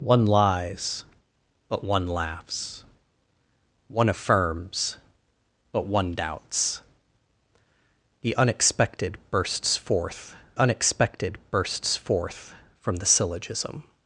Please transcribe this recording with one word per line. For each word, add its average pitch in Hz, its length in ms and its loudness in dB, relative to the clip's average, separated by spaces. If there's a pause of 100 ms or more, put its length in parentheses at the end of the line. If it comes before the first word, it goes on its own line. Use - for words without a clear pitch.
One 120 220 6
lies, 95 800 2 (640)
but 113 140 -4
one 98 240 0
laughs. 85 760 -6 (1080)
One 113 180 4
affirms, 92 920 0 (760)
but 98 140 0
one 98 260 2
doubts. - 640 -4 (1400)
The 117 160 0
unexpected - 800 2 (120)
bursts - 460 -2
forth - 640 -4 (220)
unexpected - 800 0 (120)
bursts - 460 -2
forth - 600 -4 (240)
from 92 160 -2
the 87 100 -4
syllogism. - 760 -2 (240)